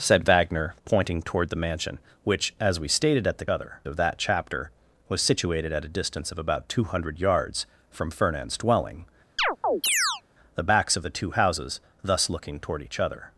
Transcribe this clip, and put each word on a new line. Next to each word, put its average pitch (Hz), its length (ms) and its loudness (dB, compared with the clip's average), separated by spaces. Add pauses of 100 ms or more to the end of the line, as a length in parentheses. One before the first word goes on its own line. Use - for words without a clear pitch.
said 95 240 6
Wagner, 85 500 4 (100)
pointing 90 360 2
toward 87 280 0
the 85 60 -6
mansion 82 440 -4 (240)
which, - 360 0
as 95 200 2
we 76 80 -6
stated 139 380 2
at 87 140 0
the - 100 -8
other 80 380 -4
of 71 80 -8
that 85 220 2
chapter, 82 540 -2 (360)
was 95 140 -2
situated 80 500 0
at 76 140 -2
a 76 40 -12
distance 82 440 -6
of 85 60 -8
about 80 280 -2
two - 160 0
hundred 82 340 -4
yards 87 480 0 (240)
from 82 220 -4
Fernand's 76 460 -2
dwelling, 92 480 0 (1500)
the 85 80 -2
backs 101 340 4
of 85 80 -6
the 80 80 -6
two 92 200 -4
houses 78 480 2 (240)
thus 95 240 2
looking 78 320 -6
toward 78 220 -6
each - 180 -10
other. 71 380 -4